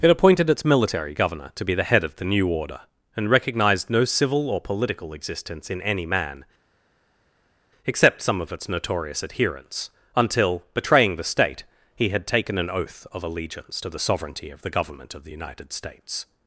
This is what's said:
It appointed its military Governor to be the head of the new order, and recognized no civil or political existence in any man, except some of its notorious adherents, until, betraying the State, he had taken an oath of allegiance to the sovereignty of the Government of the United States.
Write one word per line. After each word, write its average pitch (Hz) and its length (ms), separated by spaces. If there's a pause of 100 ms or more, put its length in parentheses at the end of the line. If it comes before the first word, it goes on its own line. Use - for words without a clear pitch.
It 165 80
appointed 175 400
its - 160
military 104 480
Governor 80 400
to - 120
be 90 100
the 95 80
head 107 200
of 78 120
the - 100
new 98 220
order, 76 320 (360)
and 107 140
recognized 107 580
no 117 160
civil 143 460
or 101 100
political 98 540
existence 80 560
in 90 140
any 95 240
man, 76 360 (1400)
except - 360
some 101 180
of 82 120
its - 180
notorious 85 540
adherents, - 680 (260)
until, 107 500 (100)
betraying 117 400
the 82 80
State, - 400 (320)
he 107 140
had 98 180
taken 104 320
an 87 100
oath - 420
of 87 120
allegiance 82 580
to - 100
the - 100
sovereignty 78 520
of 71 120
the 82 80
Government 78 440
of 73 80
the 78 100
United 76 400
States. - 540 (220)